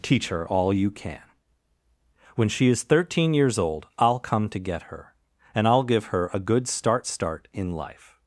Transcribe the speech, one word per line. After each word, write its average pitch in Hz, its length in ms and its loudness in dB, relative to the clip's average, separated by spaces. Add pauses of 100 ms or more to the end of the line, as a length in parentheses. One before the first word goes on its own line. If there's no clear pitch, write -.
Teach - 280 0
her 82 180 -4
all 95 260 2
you 98 180 2
can. - 320 -14 (1120)
When 110 140 2
she 127 200 2
is 120 140 2
thirteen 160 500 2
years 135 260 2
old 78 280 -4 (100)
I'll 120 220 2
come 107 300 -2
to 101 100 -6
get 92 240 -6
her - 320 -20 (400)
and 107 120 2
I'll 127 160 4
give 117 220 0
her 90 280 -2
a 104 60 -4
good 113 300 0
start 120 360 -2
start - 460 -6
in 92 200 -6
life." - 420 -12 (120)